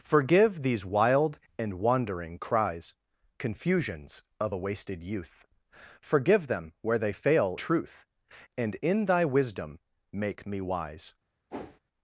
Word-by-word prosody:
Forgive 170 - +5
these 120 -6 0
wild 130 +10 +3 0.2
and 110 -4 -4
wandering 95 -6 -1
cries, 105 -8 -1 0.4
Confusions 110 - -3 0.2
of 105 -1 -2
a - - -2
wasted 95 -2 -6
youth; 95 -2 -9 0.6
Forgive 165 - +3
them 80 - -4
where 115 +2 +1
they 105 -2 -1
fail 100 - +2
truth, - - -2 0.5
And 110 -5 -2
in 200 +8 +2
thy 175 -2 +4
wisdom 125 - -1 0.3
make 100 +1 -5
me 100 -1 -6
wise. 90 -5 -6
110 Hz, 120 wpm, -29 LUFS, 95-145 Hz, 0.6 s, Forgive